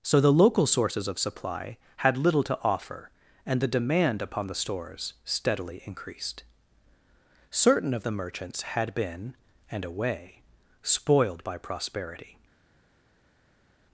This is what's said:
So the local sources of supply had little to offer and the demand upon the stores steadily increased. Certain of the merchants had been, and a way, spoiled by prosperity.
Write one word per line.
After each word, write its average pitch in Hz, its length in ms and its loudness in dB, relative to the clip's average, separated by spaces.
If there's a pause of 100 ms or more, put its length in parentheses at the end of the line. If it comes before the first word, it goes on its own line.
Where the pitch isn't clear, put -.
So - 160 6
the 143 140 8
local 180 340 6
sources 107 400 0
of 95 120 -6
supply 98 580 -6 (200)
had 131 200 4
little 151 260 4
to - 200 -2
offer - 480 -2 (340)
and 127 160 0
the 131 60 2
demand 123 540 2
upon 101 260 -4
the 95 80 -6
stores 87 580 -6 (100)
steadily 95 600 -2
increased. - 580 -12 (1040)
Certain - 440 4
of 110 100 -4
the 113 100 -2
merchants 90 500 -6
had 113 320 -2
been, 98 420 -6 (340)
and 104 140 -6
a 87 60 -8
way, 101 520 -6 (400)
spoiled 120 600 2
by 90 140 -6
prosperity. 87 840 -8 (1500)